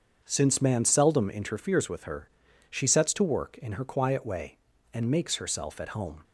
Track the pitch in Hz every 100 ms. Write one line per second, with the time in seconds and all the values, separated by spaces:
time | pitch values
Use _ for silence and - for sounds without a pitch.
0 | _ _ - - 139 - 135 120 117 -
1 | 147 147 98 104 98 107 - 180 - 85
2 | - 73 - _ _ _ _ - 131 160
3 | 160 - 190 107 71 - 120 98 131 139
4 | 131 135 117 90 71 _ _ _ _ 117
5 | 113 160 - - 90 - 78 - 80 107
6 | 90 78 _